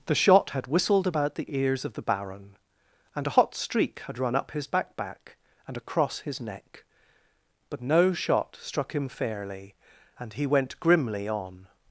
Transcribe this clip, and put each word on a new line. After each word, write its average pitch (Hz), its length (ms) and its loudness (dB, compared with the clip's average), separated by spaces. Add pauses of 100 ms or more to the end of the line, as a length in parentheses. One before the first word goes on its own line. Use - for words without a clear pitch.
The 151 80 2
shot - 340 6
had 131 160 -4
whistled 180 400 2
about 151 300 0
the 151 120 -6
ears 135 380 -2
of 120 80 -6
the - 80 -8
Baron, 98 560 -4 (640)
and 147 100 -4
a - 80 -4
hot - 180 6
streak - 480 -2
had - 160 -10
run 123 200 0
up - 160 -4
his 147 120 -4
back - 300 -4
back - 420 -10 (300)
and 131 100 -8
across - 440 -2
his - 180 -8
neck, - 460 -12 (840)
but 127 120 -8
no 165 320 4
shot - 480 0
struck - 340 -4
him 143 140 -2
fairly, 101 680 -6 (440)
and 113 160 -10
he 143 100 -2
went 135 360 2
grimly 120 460 2
on. 95 420 -6 (220)